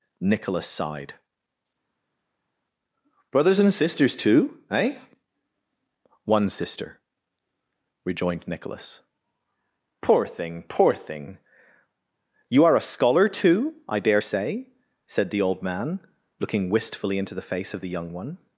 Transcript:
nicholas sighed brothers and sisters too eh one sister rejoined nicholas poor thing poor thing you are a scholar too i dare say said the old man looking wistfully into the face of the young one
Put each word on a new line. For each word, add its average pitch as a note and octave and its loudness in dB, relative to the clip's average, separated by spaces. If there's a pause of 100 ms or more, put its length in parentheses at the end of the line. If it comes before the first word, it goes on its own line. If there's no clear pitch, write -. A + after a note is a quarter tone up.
(180)
nicholas F#2+ -2
sighed D2+ -6 (2250)
brothers F3 4
and G3+ 6
sisters D#3 2
too C#3+ 2 (100)
eh F#3 -2 (1300)
one G#2 2
sister - -6 (1040)
rejoined F2 -4
nicholas - -10 (1000)
poor C#3 4
thing E2+ -10
poor F3 2
thing D#2 -12 (1120)
you C#3 6
are D#3+ 6
a A2+ 2
scholar D3+ 2
too G#3+ 2 (120)
i G#2+ -2
dare G#2 4
say C3 -4 (380)
said G2 -2
the G2+ -2
old F#2 0
man G2+ -6 (400)
looking F#2+ -2
wistfully G2 -2
into G2 -6
the F#2 -8
face - -6
of F2+ -10
the F#2 -10
young E2+ -8
one A2 -10 (180)